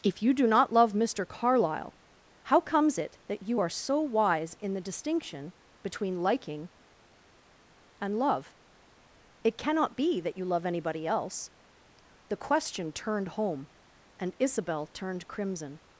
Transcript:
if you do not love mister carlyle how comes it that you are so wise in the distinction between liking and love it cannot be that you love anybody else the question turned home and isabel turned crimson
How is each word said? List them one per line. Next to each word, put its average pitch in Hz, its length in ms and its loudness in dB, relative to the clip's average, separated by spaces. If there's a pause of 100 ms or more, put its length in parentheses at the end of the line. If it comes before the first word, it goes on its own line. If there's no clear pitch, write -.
if 202 200 2
you 247 100 6
do 254 140 4
not 226 260 6
love 233 220 6
mister 208 300 0
carlyle 233 680 0 (480)
how 311 160 4
comes 311 380 2
it 151 300 -6
that - 160 -6
you 220 180 0
are 170 100 2
so 277 300 0
wise 208 640 2
in 196 120 -4
the 190 80 -4
distinction 185 720 -4 (300)
between 185 400 -4
liking 175 460 -2 (1300)
and 202 200 -2
love 247 340 -2 (880)
it 220 160 2
cannot 311 380 0
be 285 240 0
that 160 160 -4
you 185 80 -4
love 175 200 0
anybody 160 400 -2
else 180 460 -2 (760)
the 202 80 -2
question 202 560 -2
turned 202 380 -4
home 160 360 -4 (540)
and 180 180 -4
isabel 170 480 -2
turned 185 420 -8
crimson 160 540 -6 (180)